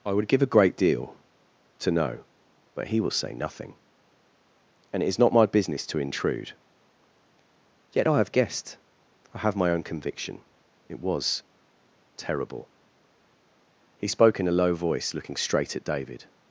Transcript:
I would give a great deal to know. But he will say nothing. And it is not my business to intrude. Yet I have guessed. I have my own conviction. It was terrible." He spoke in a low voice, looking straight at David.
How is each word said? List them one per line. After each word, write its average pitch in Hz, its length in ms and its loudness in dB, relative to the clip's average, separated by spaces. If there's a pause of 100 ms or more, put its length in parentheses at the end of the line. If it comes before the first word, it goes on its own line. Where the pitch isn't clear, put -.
I 101 100 -2
would 107 140 0
give 135 140 4
a 135 60 2
great 101 280 6
deal 67 420 2 (640)
to - 120 0
know. 76 340 0 (480)
But - 140 -8
he 110 140 0
will 87 100 -2
say - 220 -6
nothing. - 420 -10 (1160)
And 92 100 -2
it 76 40 0
is 95 120 -2
not 120 140 6
my 113 120 8
business 95 420 0
to 80 120 -4
intrude. 69 540 -4 (1400)
Yet - 160 2
I 151 100 4
have 107 140 2
guessed. - 460 -2 (560)
I - 60 -12
have 104 180 0
my 90 140 4
own 85 120 0
conviction. - 600 -8 (420)
It - 140 -12
was 80 420 -2 (720)
terrible." 67 540 -6 (1300)
He 104 100 -6
spoke 113 320 4
in 92 80 0
a 87 40 2
low 90 220 2
voice, 82 400 -4
looking 76 220 -10
straight - 400 -2
at - 80 -8
David. 65 440 -8 (240)